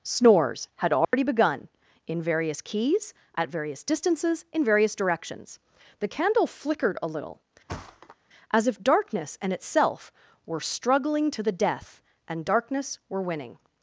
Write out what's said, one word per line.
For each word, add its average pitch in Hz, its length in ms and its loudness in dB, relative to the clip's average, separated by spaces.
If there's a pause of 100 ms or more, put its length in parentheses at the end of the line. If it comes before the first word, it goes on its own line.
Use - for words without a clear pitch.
Snores 170 640 4 (100)
had 170 140 0
already 165 320 2
begun 214 440 2 (400)
in 165 140 -4
various 160 400 -2
keys 262 520 -2 (240)
at 165 120 -2
various 151 340 -6
distances 330 680 -2
in 311 140 0
various 214 300 4
directions. - 640 -4 (400)
The 208 80 -4
candle 370 400 2
flickered - 560 -2
a 165 40 -4
little; 151 360 -10 (1080)
as 220 160 2
if 208 160 -2
darkness 254 580 0
and 190 100 -2
itself - 640 0 (320)
were 160 160 -6
struggling 294 720 0
to 220 120 -8
the 208 100 0
death, 170 500 -4 (240)
and 165 180 -6
darkness 233 540 -2 (100)
were 190 140 -4
winning. 143 340 -8 (260)